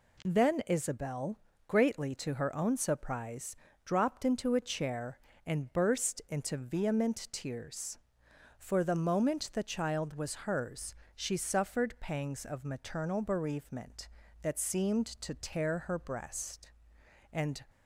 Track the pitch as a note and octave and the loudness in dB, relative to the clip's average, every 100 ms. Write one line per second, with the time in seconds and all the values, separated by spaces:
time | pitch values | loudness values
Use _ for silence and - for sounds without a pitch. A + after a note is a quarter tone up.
0 | _ - F#3 F3+ C4 E4 - E3+ - C3 | _ -6 2 6 6 4 2 2 2 -4
1 | C3+ B2+ D3+ A3 _ _ - G#3 C4 - | -4 -2 -4 -6 _ _ 2 6 6 4
2 | C#3 C3+ - C3 C#3 - F#3+ C4 - C#3+ | -4 -2 -2 0 0 2 0 2 2 0
3 | - B2 A#2 A#2+ - - - _ - F3+ | 0 -4 -4 -8 -10 -14 -20 _ 0 2
4 | A#3+ - C4 B3 B3+ B3 - - C#3 A#2+ | 2 2 0 2 4 2 0 -2 0 0
5 | B2 - - - - D#3 C3 F3 F#3+ B3+ | -4 -10 -20 -14 -2 -2 0 2 4 4
6 | - - - D3+ - C#3+ B2 E3 G#3 A3 | 0 -4 -6 -4 -2 -6 -2 0 2 4
7 | A3+ A3+ - - C#3 A#2+ - - - - | 2 0 -8 -8 -6 -6 -8 -10 -10 -12
8 | _ _ _ - - - - F#3+ F3 E3+ | _ _ _ -20 -20 -20 0 2 4 2
9 | E3 F3+ B3+ D#4 - A3 G#3 - D#3+ D#3 | 4 4 4 2 -2 -4 -4 -2 0 0
10 | D#3 D3 D3 - - E3+ A#2+ - - - | -2 -4 -6 -4 0 0 -2 -8 -12 -14
11 | - - - F#3 - G3 G3 A#3+ A#3+ - | -20 -8 -2 0 2 2 2 0 -2 -2
12 | - D3 C#3+ C#3 - C#3 C#3 C3 - E3 | -4 -2 -2 -6 -6 -6 -6 -6 -6 -4
13 | D#3+ G3 G#3 F#3+ D#3 D3 - C3 - - | 0 -2 0 0 0 -4 -6 -10 -10 -14
14 | - - - - D#3 - - F#3 F#3+ A3 | -16 -18 -20 -6 -4 -2 -2 0 2 2
15 | A3+ - - D3 - E3+ D#3 E3+ - F3 | 0 -6 -8 -8 -4 0 0 0 -2 -4
16 | - B2 - - - - - - - - | -4 -8 -6 -8 -10 -12 -20 -20 -20 -20
17 | - - - D#3+ D3+ C3+ - _ | -20 -20 -8 -2 -2 -2 -12 _